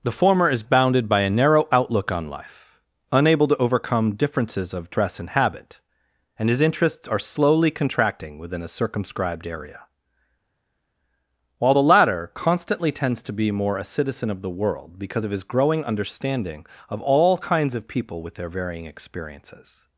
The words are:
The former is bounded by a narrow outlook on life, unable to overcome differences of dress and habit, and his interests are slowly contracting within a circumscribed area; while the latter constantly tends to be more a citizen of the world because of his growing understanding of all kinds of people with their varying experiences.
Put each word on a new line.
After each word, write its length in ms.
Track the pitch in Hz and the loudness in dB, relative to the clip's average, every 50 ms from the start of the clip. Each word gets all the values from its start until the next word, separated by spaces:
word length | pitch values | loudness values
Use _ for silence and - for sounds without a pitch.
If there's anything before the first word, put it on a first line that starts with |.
| - | -4
The 80 | 123 | -4
former 380 | - - 180 190 190 185 175 156 | 0 4 4 4 6 4 4 2
is 140 | 135 117 107 | 2 0 0
bounded 440 | - 135 131 131 131 127 127 117 | 2 4 4 4 4 4 2 2
by 120 | 104 107 101 | 2 2 2
a 100 | 101 95 | 4 2
narrow 380 | 98 117 131 147 156 151 156 - | 2 4 4 6 6 4 4 4
outlook 400 | 135 127 127 - 120 104 - - | 2 2 2 2 0 -2 0 -2
on 160 | 95 85 80 | -4 -4 -4
life, 540 | 76 71 69 - - - - _ _ _ _ _ _ _ _ _ _ | -6 -10 -12 -14 -18 -20 -20 _ _ _ _ _ _ _ _ _ _
unable 360 | - 131 147 156 160 147 151 | 2 4 6 4 4 4 4
to 100 | 135 147 | 2 4
overcome 580 | - 127 120 127 120 - - 127 117 110 110 101 | 2 2 2 2 0 0 0 0 2 2 2 2
differences 580 | 104 143 143 - 135 117 110 - 98 92 90 - | 0 -2 0 0 -2 -2 -2 -2 -6 -4 -4 -6
of 160 | 90 87 - | -8 -8 -4
dress 300 | - 113 104 95 - - | 0 0 0 0 -2 -8
and 100 | 87 80 | -10 -2
habit, 500 | - 139 131 107 80 - - _ - _ _ _ _ _ _ _ _ _ _ _ _ - | 0 0 0 0 -2 -6 -18 _ -20 _ _ _ _ _ _ _ _ _ _ _ _ -2
and 100 | 110 113 | 0 0
his 100 | 120 131 | 2 4
interests 480 | 151 160 156 - 170 160 - - - | 2 2 2 2 0 0 0 -4 -6
are 120 | 127 113 104 | -4 -4 -4
slowly 500 | - - - - 147 143 156 160 165 160 | -4 -6 -2 2 2 4 4 4 2 2
contracting 720 | 156 - 151 131 - - 113 104 - _ 95 78 73 73 | 0 0 -4 -2 0 0 0 0 -2 _ -14 -14 -12 -12
within 240 | 80 85 90 85 85 | -10 -8 -8 -8 -6
a 120 | 80 - | -8 -4
circumscribed 680 | - 120 110 - 107 95 - - - 95 87 85 82 - | -4 -4 -2 -2 -6 -6 -6 -4 -4 -4 -4 -4 -6 -8
area; 360 | 87 82 78 76 73 - - - _ _ _ _ _ _ _ _ _ _ _ _ _ _ _ _ _ _ _ _ _ _ _ _ _ _ _ _ _ _ _ _ _ _ _ | -10 -10 -10 -12 -14 -18 -20 -20 _ _ _ _ _ _ _ _ _ _ _ _ _ _ _ _ _ _ _ _ _ _ _ _ _ _ _ _ _ _ _ _ _ _ _
while 160 | 120 127 | 2 4
the 100 | 139 139 | 4 4
latter 480 | 139 151 175 202 180 117 95 85 85 - _ | 6 6 6 6 6 4 0 -4 -6 -10 _
constantly 560 | - - 165 175 175 - - 214 - 170 156 | -2 0 0 0 0 -2 -4 -4 -2 -2 -2
tends 320 | 139 - 143 127 123 - - | -2 0 -2 -2 -2 -2 -6
to 80 | - | -8
be 180 | 104 104 110 107 | -4 -2 0 0
more 260 | 101 101 101 101 101 | 0 0 0 0 -2
a 160 | 98 101 - | -2 -4 -4
citizen 380 | - - 139 135 127 - - 110 | -2 -2 -2 -2 -4 -4 -4 -4
of 120 | 101 92 | -4 -4
the 120 | 95 92 87 | -6 -8 -4
world 460 | 90 104 104 80 69 69 80 85 92 | -2 -2 -2 -2 -4 -10 -18 -12 -12
because 260 | 101 95 - 113 107 | -12 -6 -4 -4 -4
of 80 | 104 | -2
his 140 | 101 95 - | -6 -6 -6
growing 400 | - - 127 139 151 160 160 143 | -4 0 0 2 2 0 -2 -2
understanding 800 | 127 110 101 101 - - - - 135 135 127 98 87 78 76 - - - - - _ | -4 -4 -4 -4 -6 -6 -6 -6 -4 -4 -4 -4 -6 -8 -12 -18 -20 -20 -20 -12 _
of 120 | 107 107 | -10 -6
all 360 | 117 139 135 147 170 180 185 | 0 0 2 4 4 4 2
kinds 360 | - - - 180 160 151 139 120 | 0 -2 -2 0 0 0 -2 -4
of 140 | 117 104 | -6 -8
people 340 | - - 127 107 - - 85 | -4 -6 -6 -6 -4 -10 -10
with 140 | 82 82 _ | -10 -10 _
their 140 | - 90 85 | -10 -10 -8
varying 360 | 85 92 90 90 85 85 82 | -6 -6 -6 -6 -8 -10 -12
experiences. 1000 | 80 - - - - - 87 80 76 73 71 - - - - - - - - _ _ _ | -14 -14 -16 -20 -14 -12 -12 -12 -12 -14 -16 -20 -20 -20 -20 -20 -20 -20 -20 _ _ _